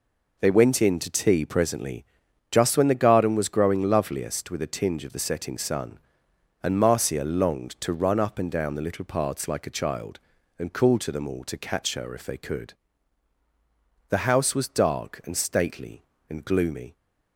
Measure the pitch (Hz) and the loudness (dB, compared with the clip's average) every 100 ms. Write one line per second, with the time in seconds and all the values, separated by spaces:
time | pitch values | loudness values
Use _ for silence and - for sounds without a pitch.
0 | _ _ _ _ 98 98 123 131 107 87 | _ _ _ _ 4 6 6 4 2 2
1 | - - - 87 73 90 82 65 67 58 | -4 0 2 2 2 0 -2 -4 -8 -10
2 | - _ _ _ _ 113 120 - 139 123 | -14 _ _ _ _ 4 6 4 4 6
3 | 123 113 110 110 98 107 101 98 98 107 | 6 6 6 0 0 2 2 2 2 2
4 | - 67 57 - - 85 78 - 98 80 | 2 -6 -6 -10 -8 -8 -8 -2 -2 -2
5 | 71 71 - 78 - 62 - 73 60 53 | -6 -8 -6 -6 -6 -8 -4 -6 -6 -14
6 | _ _ _ _ _ _ 90 98 110 117 | _ _ _ _ _ _ -2 4 4 4
7 | - 76 71 87 92 69 62 - - 85 | 0 -2 -2 0 0 -2 -10 -8 -6 -2
8 | 92 104 107 - 90 82 76 73 78 - | 0 0 -2 -4 -4 -4 -4 -4 -8 -8
9 | 92 90 73 69 - 73 - - 80 64 | -8 -4 -4 -6 -6 -6 -8 -4 -4 -4
10 | 55 - _ _ _ _ 87 - 127 120 | -10 -18 _ _ _ _ -10 2 2 4
11 | - 73 71 64 65 78 - 95 - - | -2 -6 -6 -8 -10 -12 -6 -4 -4 -6
12 | 62 64 - 65 - 71 57 _ _ _ | -10 -10 -10 -12 -8 -8 -8 _ _ _
13 | _ _ _ _ _ _ _ _ _ _ | _ _ _ _ _ _ _ _ _ _
14 | _ 98 107 127 139 135 131 - 90 67 | _ -2 2 2 2 -4 -4 0 2 0
15 | 55 - - 85 - 98 87 - 58 55 | -8 -16 -10 -6 -2 0 -2 -6 -16 -16
16 | _ _ _ 78 - 95 85 67 62 _ | _ _ _ -14 -2 0 0 -4 -14 _
17 | _ _ _ | _ _ _